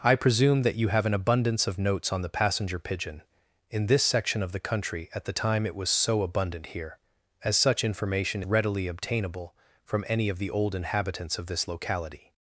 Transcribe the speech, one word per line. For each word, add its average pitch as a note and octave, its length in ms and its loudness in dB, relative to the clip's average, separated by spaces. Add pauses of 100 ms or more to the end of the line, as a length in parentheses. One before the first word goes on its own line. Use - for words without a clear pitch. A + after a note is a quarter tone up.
I B2 120 8
presume C3 480 4
that A#2 120 2
you A2+ 120 2
have G#2 180 2
an G#2+ 80 2
abundance A2+ 540 2
of F#2+ 100 -4
notes G2 340 0
on F#2 120 -2
the F2 60 -6
Passenger G2 500 0
Pigeon E2 420 -6 (480)
in G#2+ 160 0
this C3 180 4
section - 380 0
of F#2 100 -2
the F#2+ 80 -4
country F2 540 -4
at - 120 -6
the F#2+ 80 -4
time A2 340 0
it E2+ 100 -4
was F#2 140 -4
so A2 340 2
abundant F2+ 440 -2
here, D#2+ 320 -10 (440)
as - 140 0
such - 260 2
information G2 600 0
readily G2+ 440 0
obtainable F2+ 680 -4 (300)
from G#2 240 -2
any A2+ 200 2
of F#2 120 -2
the F#2+ 100 -2
old G#2 240 0
inhabitants F#2 640 -2
of F2 80 -8
this E2+ 220 -4
locality. E2+ 640 -6 (120)